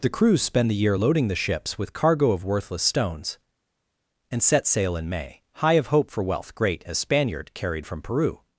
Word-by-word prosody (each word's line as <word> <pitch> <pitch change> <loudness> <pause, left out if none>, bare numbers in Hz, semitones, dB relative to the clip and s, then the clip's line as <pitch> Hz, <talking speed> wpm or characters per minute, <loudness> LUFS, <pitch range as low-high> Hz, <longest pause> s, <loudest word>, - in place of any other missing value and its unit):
The - - +1
crews 215 - +3
spend 120 -3 +2
the - - 0
year 100 -1 +2
loading 135 +7 +2
the 95 - -2
ships - - -3
with - - -7
cargo 155 -2 +3
of 95 -1 -3
worthless 95 -3 -3
stones, 85 -3 0 0.9
and 120 - -3
set 150 +2 +5
sail 95 -5 +2
in 80 0 -6
May, 85 -6 -8
high 160 +1 +3
of 160 -5 +4
hope 150 -1 +2
for 105 - -4
wealth 95 -1 -5
great - - -1
as - - -4
Spaniard 140 -5 -1
carried 80 -3 -5
from 75 - -10
Peru. - - -2
105 Hz, 205 wpm, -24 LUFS, 90-145 Hz, 0.9 s, set